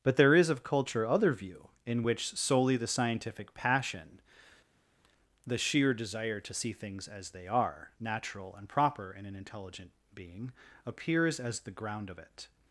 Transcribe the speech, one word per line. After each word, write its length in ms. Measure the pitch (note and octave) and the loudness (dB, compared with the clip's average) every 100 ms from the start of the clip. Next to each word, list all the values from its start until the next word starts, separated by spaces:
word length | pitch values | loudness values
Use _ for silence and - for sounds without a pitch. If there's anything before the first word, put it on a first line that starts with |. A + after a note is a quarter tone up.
But 120 | C3 | 4
there 200 | B2+ C#3 | 8 8
is 140 | E3 D#3+ | 8 6
of 140 | C3+ | 0
culture 420 | - D3 B2+ A#2 | 0 0 0 -2
other 280 | A2 F3 G3+ | 2 2 2
view, 360 | C3 F#2+ F2 - _ | 0 -8 -14 -20 _
in 180 | - A#2 | -4 0
which 340 | A#2 A2+ - - | 0 0 -4 -4
solely 400 | - C3 C3 B2+ | 2 4 4 2
the 120 | A2+ | 0
scientific 680 | - A#2+ A2+ A2+ G#2 G#2 | 0 0 0 -6 -10 -14
passion, 680 | - B2 C3 B2+ F#2 D#2+ - _ - - - _ _ _ _ _ _ _ _ - | -4 2 2 0 -8 -14 -20 _ -20 -20 -20 _ _ _ _ _ _ _ _ -4
the 120 | A#2+ | -2
sheer 360 | - D3 C#3 | 2 4 4
desire 460 | A#2 A2 A2 A2+ G#2 | 2 -2 -4 -4 -4
to 140 | - | -6
see 180 | - A#2 | -6 -6
things 360 | G#2+ G#2 G2 - | -6 -8 -8 -10
as 220 | G#2 F#2 | -12 -14
they 180 | F#2+ F2+ | -12 0
are, 420 | A#2+ G2+ D2 - _ | 2 2 -2 -18 _
natural 540 | A2+ A2 - G2+ F#2+ F#2+ | -4 -4 -6 -10 -12 -12
and 120 | G2+ | -4
proper 440 | - D3 - F#2+ | 2 2 2 -12
in 140 | F#2+ G2+ | -12 -12
an 100 | G2 | -12
intelligent 540 | F#2+ A2 F#2 F2 F2 _ _ | -10 -10 -12 -14 -18 _ _
being, 380 | G2+ F2 F2+ B2+ - - - - | -16 -14 -10 -12 -12 -20 -12 -12
appears 540 | - - E3 E3 D3+ | -6 0 4 4 0
as 200 | B2 A2 | -6 -6
the 100 | - | -10
ground 400 | F#2+ G#2+ G#2 G2 | -8 -6 -6 -8
of 80 | E2+ | -10
it. 300 | D#2+ - - _ _ | -16 -18 -20 _ _